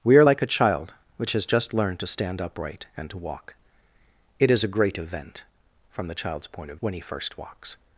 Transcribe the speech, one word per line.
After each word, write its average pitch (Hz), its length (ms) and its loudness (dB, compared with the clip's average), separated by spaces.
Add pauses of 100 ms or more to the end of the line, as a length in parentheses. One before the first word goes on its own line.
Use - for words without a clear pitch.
We 123 140 8
are 151 80 10
like 139 180 6
a 123 140 -2
child 92 380 2 (240)
which - 160 -4
has 107 120 0
just - 280 -2
learned 101 260 -2
to 92 80 -6
stand 92 340 -4
upright 85 460 -8 (100)
and 78 140 -10
to 95 80 -10
walk. 80 380 -12 (800)
It 135 100 6
is 120 140 4
a 101 140 -2
great 101 200 2
event, 82 460 -10 (480)
from 90 160 -8
the 82 80 -8
child's 78 320 -8
point 76 240 -14
of 85 100 -16
when 104 120 -4
he 87 60 -10
first - 360 -10
walks. - 420 -16 (200)